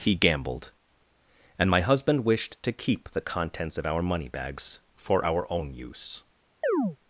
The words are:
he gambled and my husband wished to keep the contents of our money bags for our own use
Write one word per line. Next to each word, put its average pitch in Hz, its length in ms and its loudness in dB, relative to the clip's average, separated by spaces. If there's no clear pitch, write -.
he 104 140 2
gambled 71 560 0
and 92 100 4
my 90 120 6
husband 135 440 2
wished 113 380 2
to 123 80 0
keep - 380 -2
the - 120 -4
contents 82 560 -4
of 78 80 -4
our 80 160 2
money 87 280 -2
bags 67 500 -8
for - 280 2
our 82 300 0
own 76 220 -4
use - 480 -12